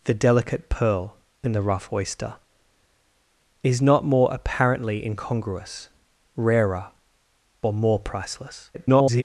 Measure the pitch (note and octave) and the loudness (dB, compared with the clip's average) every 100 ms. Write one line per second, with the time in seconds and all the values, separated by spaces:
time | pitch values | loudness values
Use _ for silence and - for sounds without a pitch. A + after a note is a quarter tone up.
0 | - A2 B2+ A#2+ - D#3+ - - A2+ F#2+ | -2 2 4 4 0 -8 -6 -2 0 0
1 | F#2+ _ _ _ B2+ G#2+ G2+ F#2+ - G#2 | -4 _ _ _ -4 -2 -2 -2 -4 -6
2 | F#2+ - A2 - _ _ _ _ _ _ | -6 -8 -10 -12 _ _ _ _ _ _
3 | _ _ _ _ _ _ C3+ B2 C#3 C#3+ | _ _ _ _ _ _ -2 2 4 4
4 | D3+ C3 B2 B2+ - - B2+ B2+ A2 G#2+ | 4 2 2 0 -8 0 0 0 -4 -6
5 | A2 G#2 - A#2 G#2 F#2 F#2+ - - _ | -6 -8 -4 -6 -4 -10 -12 -18 -18 _
6 | _ _ _ - A2+ A2+ G2+ F#2 G2 _ | _ _ _ -2 2 4 2 -2 -10 _
7 | _ _ _ _ _ _ A2 G#2+ A2 G#2 | _ _ _ _ _ _ -2 2 2 2
8 | - G2 - - C3+ - - - - C3 | -2 -8 -10 -14 -14 -18 -18 -6 4 6
9 | C3+ A#2+ | 6 4